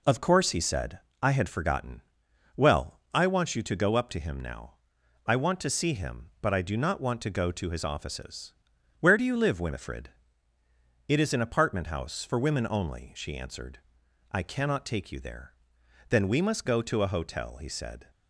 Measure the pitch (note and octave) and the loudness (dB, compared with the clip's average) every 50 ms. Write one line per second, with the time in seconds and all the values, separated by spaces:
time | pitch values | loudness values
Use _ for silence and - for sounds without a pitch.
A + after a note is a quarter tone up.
0 | _ C#3+ B2+ - - - F3 F#3+ F3+ - - F2 - - - C2+ A#1+ A#1+ - - | _ 2 2 2 4 6 6 6 6 4 0 0 0 0 0 0 -2 -4 -8 -14
1 | _ _ _ _ - C3+ C#3 C3+ G2+ - - F#2+ D2+ D#2+ C#2 - - - A#1 - | _ _ _ _ 2 2 4 4 2 0 -2 -2 0 0 0 0 -2 -8 -14 -14
2 | _ _ _ _ _ _ _ _ _ _ _ - B2+ D3 G#2 C2+ B1+ D#2 - _ | _ _ _ _ _ _ _ _ _ _ _ 4 6 6 6 6 2 -2 -14 _
3 | _ _ - C#3 F3+ F#3+ F#3+ F#3 F3 - - A#2 G#2 - G#2+ F2 G#2 G2+ A2 A#2+ | _ _ 0 2 2 2 2 0 0 0 -2 -6 -2 -2 0 0 2 2 2 2
4 | B2 - - E2+ C#2+ D#2+ C#2 C2+ B1 A#1+ A#1 A1+ A#1 A#1 _ _ _ _ _ _ | 0 -2 -8 -6 -6 -6 -6 -6 -8 -8 -10 -10 -14 -18 _ _ _ _ _ _
5 | _ _ _ _ _ - A#2 B2+ C3+ F3 F#3 F#3 - C#3+ - - - E3+ D3 G2 | _ _ _ _ _ 0 0 2 2 0 -2 -2 -2 -4 -2 0 0 -2 -2 -2
6 | E2 B1+ A#1+ A#1 A1+ - _ _ - G#2+ G2 F#2+ F2+ F#2 G#2 A2+ C#3 F3 G3 - | -4 -6 -6 -10 -14 -18 _ _ 0 2 2 2 2 0 0 0 0 0 -2 -2
7 | C3+ B2 A#2+ A2+ - A2 F2+ G2+ F2+ F2 F2 - G2+ F2 E2+ E2 - D2 D2 D2 | -2 -4 -4 -2 -4 -4 0 0 0 0 0 -2 -4 -4 -4 -4 -4 -4 -4 -4
8 | - D2 - - - - - - - - _ _ _ _ _ _ _ _ _ _ | -6 -8 -10 -10 -12 -14 -14 -14 -16 -16 _ _ _ _ _ _ _ _ _ _
9 | - E3+ G3+ A3 B3 B3+ B3 A#3 A#3 F#3+ G#2+ E2+ F2 D#2+ C#2 - - - A#1 A1+ | 6 6 6 6 4 0 2 2 2 2 2 2 -2 -4 -4 -4 -8 -10 -10 -10
10 | A#1 - _ _ _ _ _ _ _ _ _ _ _ _ _ _ _ _ _ _ | -12 -16 _ _ _ _ _ _ _ _ _ _ _ _ _ _ _ _ _ _
11 | _ - D3 D3 D#3 - D3+ B2 A2+ A#2 - D#3 D#3 - - F#2 D#2 D#2+ E2 C#2 | _ 0 2 2 4 2 2 0 0 0 2 2 2 2 2 -4 -4 -4 -4 -6
12 | B1+ - - - - - - A#2+ B2 D#3 D3+ C3 A2+ - G#2+ G#2 F#2 D2+ B1+ A#1+ | -6 -6 -10 -12 -6 -2 -2 0 2 2 2 2 0 0 0 0 0 -2 -4 -8
13 | B1+ C2 - - - - D2 B1+ C2 B1+ - - B1 B1+ C#2 - _ _ _ _ | -12 -14 -14 -12 -8 -8 -8 -8 -8 -10 -10 -12 -12 -12 -14 -18 _ _ _ _
14 | _ _ _ _ _ _ - G2 F2 - - C3+ C#3 C#3+ C#3+ C3+ - - A#2+ G2+ | _ _ _ _ _ _ -6 -4 -4 -4 -4 -4 -2 -2 -2 -4 -4 -4 -4 -4
15 | E2+ - - C2+ C2+ B1 A#1 A#1 B1+ - _ _ _ _ _ _ _ _ _ - | -4 -6 -12 -10 -10 -10 -12 -12 -16 -18 _ _ _ _ _ _ _ _ _ -20
16 | - - - A2 G2 F#2+ A2+ D3 F#3 G#3+ A3 - - - G2+ A#2 A2+ - - A2 | -2 2 4 4 4 4 2 2 2 0 -2 -2 0 0 0 0 0 0 2 2
17 | G2+ F#2+ G2 F2 D#2 - - C#2+ A1+ A#1 A#1+ B1+ D#2+ C#2+ - - - A1+ A1+ A1+ | 2 2 0 -2 -4 -4 -6 -8 -8 -8 -10 -12 -12 -10 -8 -8 -8 -10 -12 -14
18 | - - _ _ _ | -16 -20 _ _ _